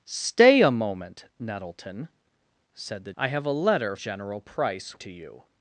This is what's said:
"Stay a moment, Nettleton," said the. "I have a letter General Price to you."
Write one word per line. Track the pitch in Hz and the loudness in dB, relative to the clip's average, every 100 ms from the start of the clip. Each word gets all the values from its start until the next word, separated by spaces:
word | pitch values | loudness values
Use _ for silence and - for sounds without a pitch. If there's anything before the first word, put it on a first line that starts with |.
"Stay | - - - - 247 269 | -12 -8 -4 8 8 10
a | 160 | 6
moment, | 117 107 92 90 90 - _ | 4 -2 -4 -10 -16 -20 _
Nettleton," | 113 101 90 - 98 98 165 _ _ _ _ _ _ | -10 -8 -10 -12 -14 -12 -14 _ _ _ _ _ _
said | - - 104 | -18 -12 -10
the. | 98 92 | -12 -4
"I | 131 | -4
have | 147 | -2
a | 143 | -4
letter | 143 196 185 107 | 0 0 0 -2
General | 98 110 98 101 104 | -6 -8 -8 -8 -8
Price | - - 127 95 - - | -8 -4 -2 -4 -12 -16
to | 101 | -16
you." | 87 78 58 _ _ | -16 -16 -18 _ _